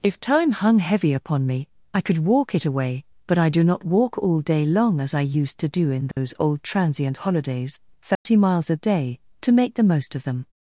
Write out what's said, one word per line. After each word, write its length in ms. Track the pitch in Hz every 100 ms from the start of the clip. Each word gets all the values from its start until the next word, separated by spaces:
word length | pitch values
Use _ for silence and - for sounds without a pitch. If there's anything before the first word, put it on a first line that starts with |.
If 160 | 202 -
Time 300 | - 302 330
hung 300 | 214 208 226
heavy 340 | 165 202 160
upon 320 | 135 - 143
me, 220 | 131 127 139 - _
I 80 | 196
could 240 | - 165
walk 300 | 160 262 277
it 100 | 160
away; 400 | 151 135 127 127 - - -
but 100 | 175
I 120 | 160
do 140 | 160
not 220 | 170 180
walk 320 | 160 185 247 -
all 240 | 196 160
day 240 | 147 156
long, 340 | 151 185 233 156
as 140 | 135
I 260 | 147 143 147
used 200 | 139 -
to 100 | 151
do 220 | 180 156
in 160 | 131 131
those 260 | 135 127 -
old 260 | 151 147
transient 540 | - 202 170 143 139 131
holidays, 640 | 196 175 139 127 127 - - -
thirty 360 | - 196 - 214
miles 340 | 196 175 165
a 60 | 160
day, 420 | 220 190 127 123 - -
to 80 | -
make 240 | 240 247
the 160 | - 208
most 240 | 156 -
of 120 | 135
them. 220 | 135 127 131 _